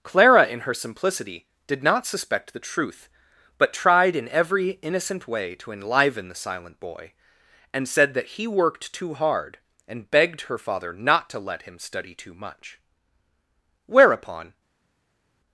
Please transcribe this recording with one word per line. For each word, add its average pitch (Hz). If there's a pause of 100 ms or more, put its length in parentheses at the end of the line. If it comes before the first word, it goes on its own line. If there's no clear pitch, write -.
Clara 214
in 120
her 127
simplicity 110 (200)
did 135
not 185
suspect -
the 123
truth; - (520)
but -
tried 180
in 117
every 180 (100)
innocent 180
way 101
to -
enliven 110
the 90
silent 87
boy, 82 (580)
and 135
said 139
that -
he 214
worked 190
too 175
hard, 123 (280)
and 113
begged 160
her 123
father 90
not 131
to 120
let 95
him 90
study 90
too -
much. - (1040)
Whereupon 127 (1000)